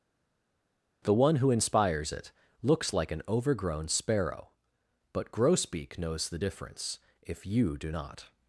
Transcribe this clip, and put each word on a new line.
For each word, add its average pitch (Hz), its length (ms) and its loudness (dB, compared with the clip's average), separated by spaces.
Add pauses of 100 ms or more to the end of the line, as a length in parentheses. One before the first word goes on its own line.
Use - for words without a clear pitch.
(1040)
The 104 100 4
one 139 220 6
who 131 160 4
inspires 98 640 2
it - 180 -12 (300)
looks 131 320 0
like 85 180 0
an 80 160 -6
overgrown 95 640 -2
sparrow; 95 600 -2 (600)
but - 200 -6
grosbeak 107 680 0
knows 80 320 -4
the 82 100 -6
difference, - 640 -6 (240)
if - 200 -8
you 95 320 2
do 78 160 -6
not. 73 380 -8 (200)